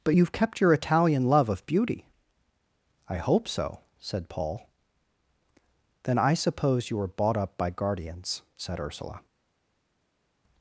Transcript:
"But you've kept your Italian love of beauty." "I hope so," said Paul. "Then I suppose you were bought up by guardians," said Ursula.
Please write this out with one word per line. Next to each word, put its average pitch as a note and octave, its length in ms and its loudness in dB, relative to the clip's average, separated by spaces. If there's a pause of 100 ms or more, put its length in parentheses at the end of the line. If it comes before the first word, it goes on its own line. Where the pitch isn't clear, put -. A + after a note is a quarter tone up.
"But D#3 120 2
you've F3 180 6
kept - 300 -2
your F3+ 120 6
Italian D3+ 520 2
love C3 240 4
of - 160 -4
beauty." G#3 400 -2 (1040)
"I F2 80 -4
hope C3+ 320 0
so," - 320 -6 (160)
said - 320 -8
Paul. F2+ 400 -8 (1300)
"Then B2 140 2
I C3 180 4
suppose C3 540 0
you A#2 60 -4
were G2+ 120 -2
bought G#2 280 0
up G2 220 -4
by F2+ 120 0
guardians," F2 720 -6 (120)
said - 240 -8
Ursula. - 400 -10 (1400)